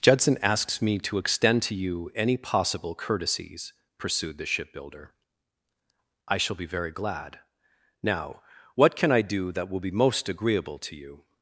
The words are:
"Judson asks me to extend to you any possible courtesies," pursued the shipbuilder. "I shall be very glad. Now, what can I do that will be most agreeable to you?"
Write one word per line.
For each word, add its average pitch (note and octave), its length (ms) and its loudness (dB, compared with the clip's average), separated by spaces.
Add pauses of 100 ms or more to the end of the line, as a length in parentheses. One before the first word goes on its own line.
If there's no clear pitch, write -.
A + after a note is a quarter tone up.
"Judson C3+ 400 6
asks - 400 0
me G#2+ 180 2
to G2 200 -2
extend A2+ 440 2
to - 120 -4
you F2 400 -4
any A#2 200 2
possible F#2 600 -2
courtesies," E2+ 760 -4 (260)
pursued D#2+ 380 -4
the D2+ 100 -6
shipbuilder. - 680 -8 (1120)
"I G2 120 0
shall F2+ 180 -2
be F2 100 -8
very E2+ 240 -4
glad. E2 500 -8 (600)
Now, E2+ 400 -4 (340)
what D3 200 6
can D#3 160 4
I A#2 100 6
do F#2+ 300 -2
that F#2 180 -4
will F#2+ 100 -2
be F#2+ 100 -4
most A#2 400 2
agreeable F2 500 -2
to - 160 -12
you?" C#2+ 280 -16 (180)